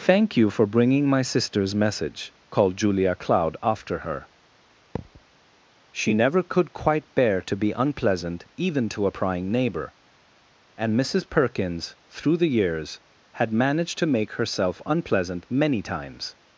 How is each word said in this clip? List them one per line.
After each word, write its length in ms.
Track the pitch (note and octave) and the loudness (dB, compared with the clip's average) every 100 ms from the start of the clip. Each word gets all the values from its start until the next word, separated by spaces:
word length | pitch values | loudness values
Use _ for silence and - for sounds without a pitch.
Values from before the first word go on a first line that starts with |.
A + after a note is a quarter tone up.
| - | 4
"Thank 280 | F#3+ G#3+ | 4 4
you 140 | - G#2+ | 4 2
for 160 | - | 4
bringing 420 | G#2 A2+ A#2+ C#3 C#3+ | 2 4 4 4 2
my 140 | C3+ | 2
sister's 540 | B2+ C3 - G#2+ G2 | 2 -2 0 -2 0
message," 580 | G#2 G#2+ - D2+ - - _ _ | 0 0 -2 -8 -8 -16 _ _
called 260 | - G2 | 2 2
Julia 380 | F#2+ G#2+ G2 F#2+ | 2 0 2 0
Cloud 420 | F2+ - G#2+ D#2+ - | -2 0 2 0 -2
after 380 | A2+ A2 - E2 | -4 -4 -6 -8
her. 260 | E2 C#2+ - _ _ _ _ _ _ - - - _ _ _ _ _ _ _ | -6 -8 -10 _ _ _ _ _ _ -14 -14 -20 _ _ _ _ _ _ _
She 220 | - - | -6 0
never 280 | G#2+ B2 F3+ | 2 4 2
could 320 | F3 F3+ E3 | 2 0 0
quite 400 | - D#3 D3+ - | -2 0 0 -2
bear 260 | - A#2+ F#2+ | 2 2 2
to 160 | - G2+ | -2 -2
be 160 | G#2+ | 0
unpleasant 720 | G#2+ C#3 - A2+ F#2 E2+ E2+ - - | 0 -2 0 0 0 -2 -8 -12 -4
even 300 | F3+ C#3+ A2 | -2 -2 -2
to 160 | - G2 | 0 -2
a 40 | |
prying 420 | - G2 F2+ F#2+ | 0 -2 -2 -2
neighbor, 440 | A#2+ B2 E2+ C2+ _ _ _ _ _ _ _ _ - | 0 -2 -4 -10 _ _ _ _ _ _ _ _ -6
and 220 | A2 A2 | 0 0
Missus 260 | C3+ F#3+ | 0 -2
Perkins 720 | - - B2+ - F#2 E2+ - - _ | 0 0 0 0 -4 -4 -10 -18 _
through 260 | - C#3 E3 | -4 0 2
the 140 | E3+ | 2
years 500 | A#2 F#2 D#2+ D2+ - _ _ _ | 2 2 0 -6 -14 _ _ _
had 220 | - A2+ | -4 0
managed 440 | A2 C3+ D3+ E3+ - | 2 2 0 -2 -2
to 60 | E3 | 0
make 260 | A#2+ G#2+ | 0 0
herself 500 | - A2+ - F#2 F2 | -4 -4 0 -2 -2
unpleasant 640 | - D#3+ - G2+ F2+ F2+ - | -2 -2 0 0 0 -6 -4
many 340 | B2+ D#3 A#2 | 0 0 0
times. 540 | F2+ E2 C#2+ B2 - - _ | -4 -8 -8 -12 -14 -16 _